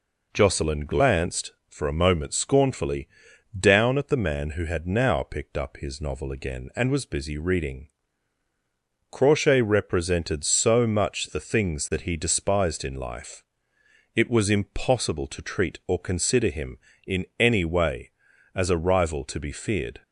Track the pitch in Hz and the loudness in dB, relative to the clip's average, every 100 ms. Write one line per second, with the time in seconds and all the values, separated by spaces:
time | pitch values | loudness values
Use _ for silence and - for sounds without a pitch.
0 | _ _ _ - 101 - 78 76 73 76 | _ _ _ 2 2 4 -2 -2 -2 2
1 | 139 90 87 - - _ _ - 73 78 | 4 2 0 -4 -10 _ _ -6 -4 2
2 | 90 85 71 - - 135 139 - 71 71 | 2 2 -2 -6 2 2 2 0 -4 -4
3 | - _ - _ _ 98 98 98 120 135 | -8 _ -20 _ _ 2 6 6 4 0
4 | - 139 90 73 76 78 80 85 85 104 | 0 0 0 -2 -4 -4 -4 -4 -2 0
5 | 131 71 67 73 - 78 67 - 71 67 | 2 0 -2 -8 -6 -8 -8 -8 -10 -6
6 | 73 67 69 67 67 64 64 - 127 139 | -6 -6 -8 -8 -8 -8 -10 -4 -2 -2
7 | - 73 71 73 82 92 73 65 69 _ | -4 -8 -6 -6 -2 -2 -2 -10 -18 _
8 | _ _ _ _ _ _ _ _ _ _ | _ _ _ _ _ _ _ _ _ _
9 | _ - 131 151 - 131 107 104 - 92 | _ 2 4 4 4 4 4 2 2 -2
10 | 90 87 82 76 - - 113 117 117 104 | 2 -2 0 -4 0 2 4 4 4 2
11 | 95 - - - - 117 95 76 - 78 | 0 -2 -6 -8 0 0 0 -2 -4 -4
12 | 95 82 82 - - 101 90 - 69 65 | -4 -4 -2 -2 0 0 0 -2 -8 -8
13 | 62 60 - - _ _ _ _ _ _ | -8 -10 -14 -20 _ _ _ _ _ _
14 | _ - 117 117 101 104 98 - - 123 | _ -2 2 2 4 2 2 -4 0 0
15 | - 78 67 - - - 85 - - 90 | 0 -4 -6 -10 -8 -2 -2 -4 -4 -4
16 | - 90 - 127 110 76 65 - _ _ | -2 -2 2 2 0 -2 -10 -12 _ _
17 | - 95 90 - 117 110 82 87 80 62 | -4 -4 -4 0 2 2 0 0 0 -2
18 | - _ _ _ _ 95 92 85 87 92 | -12 _ _ _ _ -4 0 2 2 2
19 | 85 73 69 78 71 - - 98 57 - | 2 -2 -6 -8 -8 -8 -4 -4 -4 -10
20 | _ | _